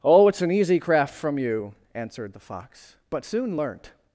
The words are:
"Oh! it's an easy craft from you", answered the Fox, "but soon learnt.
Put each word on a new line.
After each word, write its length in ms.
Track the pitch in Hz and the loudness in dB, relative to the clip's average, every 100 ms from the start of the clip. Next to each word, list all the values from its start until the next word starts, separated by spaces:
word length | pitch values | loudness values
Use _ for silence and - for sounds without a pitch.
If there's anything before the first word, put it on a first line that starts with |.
"Oh! 240 | 135 175 202 | 6 6 6
it's 140 | 190 | 4
an 100 | 175 | -2
easy 280 | 196 180 180 | 0 2 0
craft 340 | - 156 139 | 2 0 0
from 240 | - 156 143 | -4 -6 -4
you", 360 | 123 110 104 101 _ | -4 -4 -6 -16 _
answered 400 | 117 113 - 104 | -12 -12 -12 -16
the 60 | 98 | -16
Fox, 560 | - 95 - - - _ _ | -16 -16 -16 -20 -20 _ _
"but 160 | 147 | -10
soon 360 | - 220 254 160 | -6 -6 -4 -4
learnt. 360 | 143 87 - _ _ | -6 -8 -18 _ _